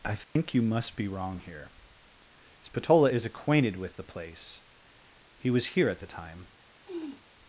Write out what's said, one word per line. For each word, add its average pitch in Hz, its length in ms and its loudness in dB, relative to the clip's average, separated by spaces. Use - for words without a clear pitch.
I 113 120 0
think - 400 -2
you 120 80 6
must 113 320 0
be 101 120 -2
wrong 95 380 -6
here. 76 240 -14
Spatola 143 480 4
is 120 160 2
acquainted 123 500 2
with 92 220 -8
the - 80 -12
place; - 560 -12
he 127 140 -2
was 123 240 2
here 160 140 4
at 90 100 -4
the 95 80 -14
time. 85 420 -14